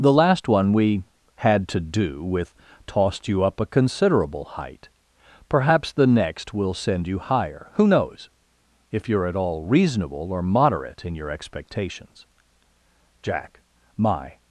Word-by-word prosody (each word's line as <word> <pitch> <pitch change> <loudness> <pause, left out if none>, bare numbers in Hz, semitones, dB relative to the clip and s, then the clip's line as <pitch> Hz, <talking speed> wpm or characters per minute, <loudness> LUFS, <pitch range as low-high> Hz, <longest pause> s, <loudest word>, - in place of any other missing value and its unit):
The 140 +2 +7
last 180 +2 +4
one 100 -3 +4
we 105 -3 +3 0.3
had 105 -4 +2
to 100 - -2
do 80 -3 -3
with 90 -1 -4 0.3
tossed 100 -2 0
you 95 -3 +1
up 95 - 0
a 110 - -1
considerable 130 - +2
height; - - -12 0.6
perhaps 150 +2 +3
the 140 -3 +4
next 110 -6 +1
will 100 -2 -1
send 90 -2 -3
you 95 +2 -4
higher 130 +7 -3
who 210 - +5
knows? 195 -3 +2 0.6
if 110 - -5
you're 100 -6 +1
at 90 - -5
all 90 -4 -2
reasonable 95 - +1
or 90 - -3
moderate 90 0 +1
in 85 - -6
your 75 -2 -9
expectations!" 75 - -9 1.0
"Jack, - - -6 0.4
my - - -1
100 Hz, 145 wpm, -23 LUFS, 90-125 Hz, 1.0 s, The